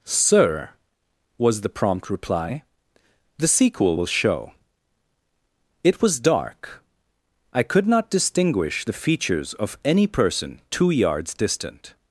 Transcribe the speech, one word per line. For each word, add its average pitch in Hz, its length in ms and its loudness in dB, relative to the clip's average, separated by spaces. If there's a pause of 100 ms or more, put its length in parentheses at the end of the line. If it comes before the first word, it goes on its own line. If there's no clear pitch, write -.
"Sir," 85 640 2 (680)
was 117 240 2
the 104 80 -4
prompt 95 400 -2
reply, 95 540 -4 (760)
"the 156 100 0
sequel 104 500 2
will 87 120 -2
show. 82 480 -2 (1300)
It 180 180 4
was 175 180 2
dark; 117 640 -2 (720)
I 123 100 2
could 196 240 2
not 226 220 2
distinguish 160 760 -2
the 110 80 -4
features 92 600 -2
of - 280 -6
any 196 240 2
person 85 540 -2 (100)
two 180 200 2
yards 85 420 0
distant. - 600 -6 (180)